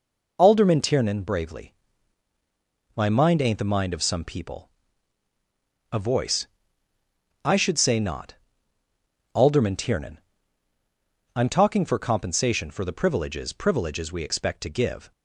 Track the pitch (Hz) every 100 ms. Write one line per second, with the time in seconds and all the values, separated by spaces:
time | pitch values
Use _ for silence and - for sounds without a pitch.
0 | _ _ _ - 185 220 196 156 - 143
1 | 110 101 92 92 82 82 - _ _ _
2 | _ _ _ _ _ _ _ _ _ -
3 | 104 110 160 170 127 107 101 101 95 -
4 | - 87 80 90 78 - - _ _ _
5 | _ _ _ _ _ _ _ _ _ 113
6 | 101 123 - - - _ _ _ _ _
7 | _ _ _ _ 135 196 - 151 - 113
8 | 101 69 - - _ _ _ _ _ _
9 | _ _ _ 107 135 143 104 95 - 92
10 | 67 78 _ _ _ _ _ _ _ _
11 | _ _ _ 123 123 170 202 208 165 117
12 | - 110 95 - 127 110 78 - 90 -
13 | 185 123 73 71 64 - 202 156 82 76
14 | 78 85 73 - 95 - 80 76 92 57
15 | - _